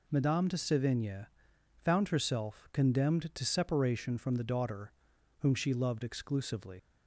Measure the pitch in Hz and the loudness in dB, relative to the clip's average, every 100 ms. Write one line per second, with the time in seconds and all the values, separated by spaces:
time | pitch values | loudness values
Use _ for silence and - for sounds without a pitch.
0 | _ 147 139 165 170 175 - 147 135 123 | _ 0 2 2 0 -2 0 2 2 0
1 | 107 98 101 _ - _ _ - - 180 | -2 -6 -14 _ -20 _ _ -4 0 2
2 | 208 156 - 120 107 - - - 135 123 | 2 0 0 -2 -4 -10 -6 2 4 4
3 | 143 165 156 - 131 - 170 151 131 117 | 2 2 -2 -6 -2 -2 0 2 2 0
4 | - 120 131 123 120 123 120 101 104 _ | -2 -4 -2 -2 0 -2 -2 -6 -12 _
5 | _ _ _ _ 143 131 143 123 127 113 | _ _ _ _ 2 2 0 0 0 -2
6 | 120 - - 139 - 110 98 92 _ _ | -6 -8 -2 -2 -2 -8 -8 -16 _ _